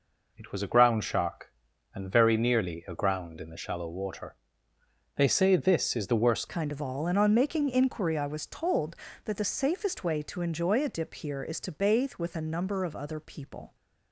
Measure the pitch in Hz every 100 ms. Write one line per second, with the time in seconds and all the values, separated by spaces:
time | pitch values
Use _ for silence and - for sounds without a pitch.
0 | _ _ _ - - 98 98 123 123 113
1 | - 98 87 - - _ _ _ _ 101
2 | 95 117 113 113 120 120 90 82 - 87
3 | 98 95 85 82 82 82 - 87 85 87
4 | 98 - - _ _ _ _ _ _ _
5 | _ - 139 - 190 180 185 180 - 117
6 | 98 113 120 110 - 175 151 143 135 131
7 | 170 190 208 220 294 311 285 254 262 -
8 | 175 156 143 151 - - 339 254 156 -
9 | - - - 208 202 - 269 349 392 -
10 | 175 156 151 180 175 160 170 226 294 -
11 | 160 - 147 139 - 160 - 156 202 226
12 | 269 - 170 160 160 165 185 196 180 147
13 | 143 156 - - 139 - - _ _ _
14 | _